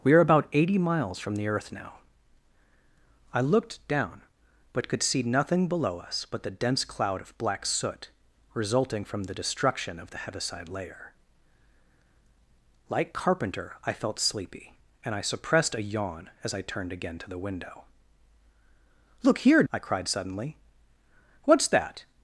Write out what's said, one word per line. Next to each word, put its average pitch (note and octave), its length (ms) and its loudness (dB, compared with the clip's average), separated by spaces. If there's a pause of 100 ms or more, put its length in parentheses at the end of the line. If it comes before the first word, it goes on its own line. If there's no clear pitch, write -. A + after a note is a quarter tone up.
We C3+ 100 8
are E3 60 10
about D#3+ 340 6
eighty E3+ 240 4
miles E3 420 0
from G#2 160 -4
the G#2 120 -2
earth G#2+ 240 -2
now." - 280 -14 (1400)
I B2+ 60 4
looked F3+ 460 0
down, A#2+ 340 -2 (520)
but B2+ 140 -2
could - 160 -2
see - 180 0
nothing D3 460 2
below C3 320 -2
us - 300 -8
but - 120 -6
the G#2 100 -6
dense A#2+ 340 0
cloud G2 360 -2
of - 160 -20
black G#2 300 -4
soot - 420 -4 (440)
resulting A2+ 520 0
from G#2 200 -6
the F#2+ 100 -10
destruction - 640 -2
of F2 120 -16
the - 80 -14
heaviside E2+ 500 -10
layer. F2 460 -12 (1800)
Like B2+ 240 -2
Carpenter, G2+ 600 -2 (100)
I A2 80 -2
felt - 260 -6
sleepy, - 540 -4 (320)
and A2 100 -4
I G2+ 60 -6
suppressed - 520 0
a A2+ 80 -4
yawn G2+ 480 -4 (140)
as B2 100 -4
I G2 80 -6
turned F#2 300 -8
again F2 280 -8
to - 100 -14
the F#2 80 -10
window. F#2+ 480 -8 (1400)
"Look B3+ 160 6
here!" D4 320 8
I G#2 80 -4
cried F#2 300 -2
suddenly. G2 480 -4 (840)
"What's - 240 6
that?" - 380 0 (200)